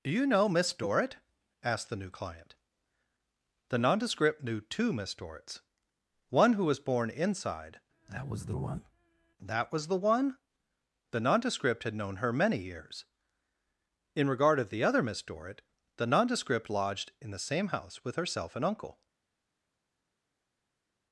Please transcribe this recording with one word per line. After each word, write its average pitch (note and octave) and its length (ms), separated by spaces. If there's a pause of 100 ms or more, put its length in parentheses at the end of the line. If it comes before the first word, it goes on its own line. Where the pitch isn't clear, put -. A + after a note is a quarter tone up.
'Do C3 60
you A3+ 160
know G#3+ 240
Miss F3 240
Dorrit?' B2 440 (440)
asked A#2 280
the A#2 60
new F#2+ 140
client. E2 460 (1120)
The B2+ 80
nondescript D3+ 640
knew A2+ 180
two A3 320
Miss G#2 220
Dorrits; - 460 (720)
one G3 240
who G3+ 100
was D3+ 160
born A#2+ 300
inside F#2 720 (260)
That C3+ 220
was - 160
the - 120
one! - 280 (560)
That A2 320
was D3+ 140
the F#3+ 100
one? A#3 400 (760)
The A#2 80
nondescript C#3 640
had G#2+ 160
known G2 160
her A#2 160
many D#3+ 280
years. F2 480 (1080)
In C#3+ 140
regard C#3 280
of A#2+ 120
the A2+ 160
other A3+ 180
Miss G#2+ 180
Dorrit, E2+ 420 (340)
the A#2 100
nondescript D3 640
lodged G2+ 420 (100)
in G#2 100
the G2 160
same F3+ 200
house A2 340
with B2 140
herself C#3 400
and B2 80
uncle. - 380 (2000)